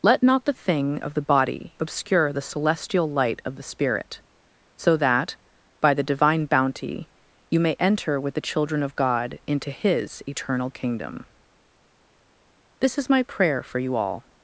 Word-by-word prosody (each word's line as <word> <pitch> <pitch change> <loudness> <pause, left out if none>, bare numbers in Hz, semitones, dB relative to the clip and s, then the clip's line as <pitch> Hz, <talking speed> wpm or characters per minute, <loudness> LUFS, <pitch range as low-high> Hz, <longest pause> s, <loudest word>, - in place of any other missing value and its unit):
Let 235 +6 +6
not 260 0 +5
the 285 - +2
thing 145 - -1
of - - -6
the 150 - -1
body 140 +2 +1
obscure 160 -1 +1
the 140 - -3
celestial 160 +5 0
light 135 -6 0
of 130 - -6
the - - -13
Spirit, - - -3 0.5
so 165 -2 +3
that, 130 -5 +2 0.4
by 150 -2 +6
the 140 - 0
Divine 150 +2 +2
Bounty, 135 -2 0 0.4
you 165 - +4
may 165 -2 +2
enter 180 -7 +2
with 140 +1 -4
the 155 - -3
children 150 0 -1
of 140 0 -4
God 120 -3 0
into 145 -1 -2
His 180 +7 -1
Eternal 130 -2 -3
Kingdom. 120 -3 -6 1.5
This 265 +2 +1
is 275 -1 -3
my 265 -1 +6
prayer 170 - +1
for 125 - -6
you 130 0 -2
all. 110 - -2
145 Hz, 160 wpm, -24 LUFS, 135-165 Hz, 1.5 s, Let